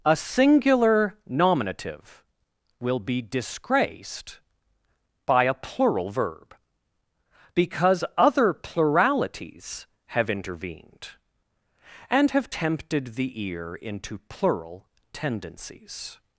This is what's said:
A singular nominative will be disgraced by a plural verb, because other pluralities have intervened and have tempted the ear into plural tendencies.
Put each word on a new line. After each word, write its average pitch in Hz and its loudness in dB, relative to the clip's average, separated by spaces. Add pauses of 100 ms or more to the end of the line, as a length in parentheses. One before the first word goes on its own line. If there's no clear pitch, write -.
A 156 4
singular 247 4
nominative 120 0 (560)
will 123 -2
be 123 -4
disgraced - -4 (880)
by 127 6
a 131 2
plural 120 -2
verb, 98 -6 (960)
because 175 2 (120)
other 233 4
pluralities 156 -2 (200)
have 113 0
intervened 90 -8 (1040)
and 285 4
have 269 0
tempted 151 -4
the 127 -6
ear 85 -6
into 104 -12
plural 92 -4 (240)
tendencies. - -10 (200)